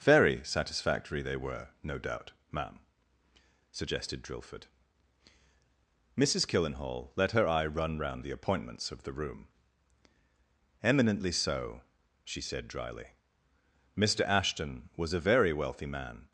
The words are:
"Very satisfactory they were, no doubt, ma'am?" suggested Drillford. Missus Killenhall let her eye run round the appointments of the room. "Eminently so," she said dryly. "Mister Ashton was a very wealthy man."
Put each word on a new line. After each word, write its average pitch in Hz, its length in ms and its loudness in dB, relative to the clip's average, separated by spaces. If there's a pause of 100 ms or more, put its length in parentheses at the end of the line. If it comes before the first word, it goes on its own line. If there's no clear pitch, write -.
"Very 101 420 8
satisfactory 71 760 -2
they 67 140 -4
were, 64 320 -6 (160)
no 71 140 -6
doubt, 60 340 -8 (200)
ma'am?" 53 280 -8 (920)
suggested 73 520 -6
Drillford. 60 440 -12 (1500)
Missus 143 300 2
Killenhall 67 720 -2
let 95 160 2
her 110 140 4
eye 80 200 2
run 80 320 -2
round 65 260 -4
the 67 80 -6
appointments 64 600 -4
of 65 100 -14
the 71 100 -10
room. 69 360 -8 (1300)
"Eminently 107 500 4
so," 62 500 -2 (420)
she - 160 -8
said 65 260 -8
dryly. 58 420 -10 (840)
"Mister 104 300 2
Ashton 82 720 0
was 82 160 -2
a 87 160 0
very 107 240 6
wealthy 73 340 -2
man." 64 480 -8